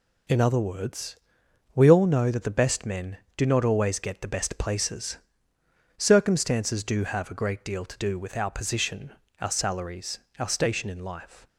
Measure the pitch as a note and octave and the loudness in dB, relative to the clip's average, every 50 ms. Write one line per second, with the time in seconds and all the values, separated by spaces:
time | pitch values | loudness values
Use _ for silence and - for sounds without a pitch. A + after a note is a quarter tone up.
0 | _ _ _ _ _ - C#3 B2 A#2+ B2 B2+ B2 A2 F#2+ F2+ F#2+ F#2+ - - - | _ _ _ _ _ 0 2 4 4 4 2 0 -2 -2 -4 -6 -8 -8 -8 -10
1 | - - - _ _ _ _ _ _ _ _ _ _ _ _ B2+ C3+ C#3+ E3 F3+ | -12 -12 -14 _ _ _ _ _ _ _ _ _ _ _ _ 6 10 10 10 10
2 | G3 F#3 D3+ B2+ A#2+ B2 A#2+ A#2+ - A2 G#2 - B2 C3 - - - A2+ F#2+ F#2 | 8 4 2 2 2 0 0 -2 -4 -2 2 2 2 2 0 -4 -4 -6 -6 -6
3 | F2+ F#2 G2 - _ _ _ - C3+ C3 C3+ B2+ B2 A#2 A2 G#2+ G#2 G2+ G2 - | -6 -8 -12 -14 _ _ _ -2 2 2 4 2 4 2 2 2 2 0 -2 -4
4 | - G2 F#2+ _ - G2+ - F#2+ - - - - - G#2 G#2 G#2 - - - - | -6 -8 -8 _ -8 -6 -6 -6 -6 -6 -6 -6 -4 -4 -2 -2 -4 -4 -6 -8
5 | - - - - _ _ _ _ _ _ _ _ _ _ _ _ _ _ _ _ | -10 -12 -12 -14 _ _ _ _ _ _ _ _ _ _ _ _ _ _ _ _
6 | - - G#3 G3+ - G#3 F#3+ D#3 - - B2+ A2+ G#2+ - A#2 G#2 G#2 - A2+ G#2 | 4 6 6 6 6 4 0 0 0 0 -2 -2 0 -4 -4 -6 -4 -2 -2 -2
7 | G2+ - - G2+ F#2 - F#2 - A2 G2+ G2 - _ A2 G2+ F#2 F2+ - - - | -2 -2 -4 -6 -6 -8 -8 -6 -4 -4 -4 -6 _ -8 -6 -6 -8 -10 -10 -6
8 | A2 G2+ F#2+ F2+ F#2+ F#2+ - A#2 G#2 G2 - - G#2 - - A2+ - - A2 G2 | -4 -4 -4 -4 -8 -8 -6 -4 -6 -4 -6 -6 -6 -4 -4 -4 -4 -4 -6 -12
9 | - C#3 - _ _ _ _ _ - G2+ - - - - - F#3 - F2 F2 - | -14 -18 -20 _ _ _ _ _ -6 -4 -4 -2 -2 -2 -4 -4 -6 -8 -10 -12
10 | - - - - _ _ _ - B2 G#2 - - - - A2+ - - G#2 F2+ F2+ | -10 -12 -12 -12 _ _ _ -10 -6 -4 -2 0 0 -2 -2 -4 -6 -8 -10 -8
11 | F2+ F#2 F2 E2 - - - - - _ _ | -10 -10 -10 -12 -14 -18 -20 -20 -20 _ _